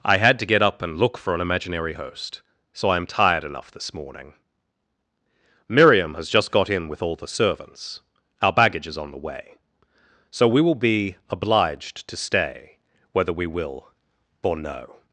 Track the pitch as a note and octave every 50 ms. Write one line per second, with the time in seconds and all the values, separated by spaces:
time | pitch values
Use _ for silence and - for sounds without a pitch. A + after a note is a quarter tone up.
0 | _ G#2 G2+ F#2+ A2 A#2+ C3+ A#2+ A2 F#2+ A2 G#2 G#2 G2+ - _ - E2+ D#2 E2
1 | A2+ B2 - - - G2 F2 E2 F2 F2 F2+ F2+ - F2+ F2 E2 E2 E2 D2+ E2
2 | D2+ - - - - - - - _ _ _ _ _ _ _ - - G2 F#2 F2
3 | F2 - - - G#2 F#2 E2+ D#2+ D2 D2 C#2+ C2 - - _ - - - - E2
4 | C#2+ C#2 C2 C2+ C2+ C#2+ _ _ _ _ _ _ _ _ _ _ _ _ _ _
5 | _ _ _ _ _ _ _ _ _ _ _ _ _ - G#2+ C#3 E3 D#3 B2 G2
6 | E2+ D#2 D2+ E2 D#2+ - - A2 G2+ - - G#2+ F#2+ G2 G2+ F2+ E2 D#2 D2+ -
7 | F2+ E2+ E2 - E2+ - - - A#2 G2 D#2 - - - - - - - - -
8 | _ _ _ _ _ _ _ _ G#2 F#2+ E2+ A#2+ A#2 A2 F2+ E2 D2+ E2 D2+ D#2
9 | D2+ D2 C#2 C#2 D2 D#2 C2+ C2 - - - _ _ _ _ _ _ _ _ _
10 | _ _ _ _ _ _ - - B2 A#2 A2+ C#3 D#3+ E3+ D#3 A2+ A#2+ A#2 A2 G#2+
11 | G2+ F#2+ F#2 _ _ _ - F2+ G#2 G#2+ A2 G#2+ F2+ D#2+ D2 - - - - -
12 | - - - - - - - F#2+ E2 C#2+ B1+ B1 C2+ - _ _ _ _ _ _
13 | _ _ _ F#2 F#2 F2 E2+ E2 F2+ E2+ D#2+ F2 D#2+ C#2+ C2+ C2 _ _ _ _
14 | _ _ _ _ _ _ _ _ - F#2+ E2 D#2 D#2 D2 C#2 B1+ B1 - - -
15 | _ _